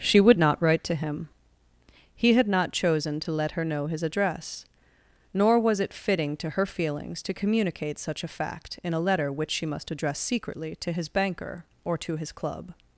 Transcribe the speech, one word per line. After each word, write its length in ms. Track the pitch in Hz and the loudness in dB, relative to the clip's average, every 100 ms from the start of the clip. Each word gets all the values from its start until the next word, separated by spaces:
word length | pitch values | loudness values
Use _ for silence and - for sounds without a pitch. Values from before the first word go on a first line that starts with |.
She 160 | - 202 | 6 8
would 200 | 196 190 | 8 8
not 260 | 156 - | 6 4
write 220 | 165 165 | 2 2
to 100 | - | 0
him. 340 | 160 151 151 160 _ _ _ _ _ - _ _ | -4 -4 -6 -8 _ _ _ _ _ -20 _ _
He 200 | _ 233 | _ 4
had 120 | 233 208 | 6 4
not 240 | 185 170 | 2 0
chosen 480 | - 180 160 151 151 | 0 2 2 0 -4
to 140 | - | -4
let 180 | 156 151 | -2 -2
her 140 | - | -2
know 220 | 160 147 147 | -2 -2 -4
his 140 | 156 | -2
address; 640 | 160 202 196 156 - - - _ _ _ _ _ _ | -2 0 -2 -2 -10 -14 -18 _ _ _ _ _ _
nor 260 | 190 208 233 | 2 4 4
was 220 | 226 202 | 4 0
it 120 | 196 | -2
fitting 440 | - - 185 147 151 | -2 0 0 0 -4
to 140 | 156 | -4
her 140 | - | -2
feelings 560 | 190 - 160 147 - 165 | -4 -2 -2 -4 -8 -8
to 100 | - | -8
communicate 680 | 190 202 226 190 - 151 - | -2 0 2 0 -2 -6 -6
such 240 | - 151 | -6 -6
a 60 | 165 | -8
fact 500 | - 156 170 - - | -6 -6 -6 -14 -8
in 100 | 175 | -4
a 80 | 165 | 0
letter 300 | 175 185 143 | 2 0 0
which 200 | 139 156 | -2 -4
she 140 | - | -4
must 260 | 160 147 - | -4 -6 -8
address 280 | 151 151 143 | -4 -4 -4
secretly 560 | - 240 - - 160 165 | -2 -2 -4 -10 -10 -8
to 160 | - | -6
his 160 | 170 151 | -4 -2
banker 560 | 190 196 170 - 175 - _ | -2 -2 -4 -10 -12 -16 _
or 140 | - 165 | -6 -4
to 180 | - | -4
his 160 | 156 156 | -6 -6
club. 420 | - 156 156 180 - _ | -6 -8 -8 -12 -20 _